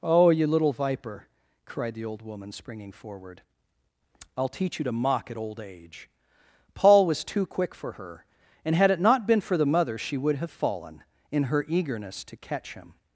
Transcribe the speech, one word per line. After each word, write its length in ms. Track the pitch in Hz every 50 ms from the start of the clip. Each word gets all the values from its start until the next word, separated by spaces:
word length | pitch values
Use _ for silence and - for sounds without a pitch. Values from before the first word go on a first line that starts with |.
| -
"Oh, 260 | 170 165 170 180 170
you 180 | 165 160 156
little 260 | 151 156 160 160 147 127
viper," 540 | 127 139 135 135 - - 117 104 - - _ _ _ _ _ _ _ _
cried 280 | - - 131 123 117 110
the 120 | 110 113
old 160 | 110 110 104
woman, 300 | 113 110 107 101 98 101
springing 400 | 98 - - - 117 107 104 98
forward, 500 | 95 - - 107 101 98 92 92 90 - _ _ _ _ _ _ _ _ _ _ _ _ _ _ _ _ - _ _
"I'll 140 | - 131 127
teach 300 | - - 185 175 - -
you 40 | 147
to 80 | 127
mock 380 | 113 113 123 139 135 117 - -
at 80 | 117
old 220 | 113 110 107 107 110
age." 500 | 107 98 95 87 85 85 - - - _ _ _ _ _ _ _ _ _ _ _ _ _ _
Paul 320 | - - 202 202 202 190
was 180 | 170 156 - -
too 220 | - - 208 190
quick 300 | - - - 185 - -
for 180 | - - 127 -
her, 320 | - 98 87 85 - _ _ _ _ _ _ _ _ _
and 100 | 160 165
had 160 | 170 196 196
it 80 | 196 160
not 280 | 175 214 254 254 208
been 140 | 185 226 214
for 160 | - - 190
the 80 | 165 151
mother 320 | 139 156 170 165 131 113
she 200 | 113 - - 147
would 200 | 131 135 151 147
have 140 | 131 165 160
fallen, 520 | - - 151 123 101 87 82 80 78 - - _ _ _ _ _
in 120 | - 147 139
her 220 | 120 151 147 147
eagerness 560 | - 160 180 175 143 123 107 104 95 - - -
to 120 | - -
catch 360 | - - - 151 131 - - -
him. 200 | 101 87 80 82 _ _ _ _